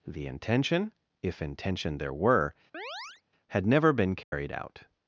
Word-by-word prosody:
The 75 Hz, -2 st, -9 dB
intention, 135 Hz, -, +1 dB, 0.3 s
if 90 Hz, -3 st, -4 dB
intention 80 Hz, +1 st, -4 dB
there 70 Hz, -2 st, -4 dB
were, 75 Hz, +1 st, +4 dB, 0.9 s
had 100 Hz, -1 st, 0 dB
never 155 Hz, +7 st, +7 dB
been 95 Hz, -8 st, +1 dB
carried 70 Hz, -3 st, -6 dB
out. -, -, -10 dB
95 Hz, 130 wpm, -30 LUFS, -, 0.9 s, never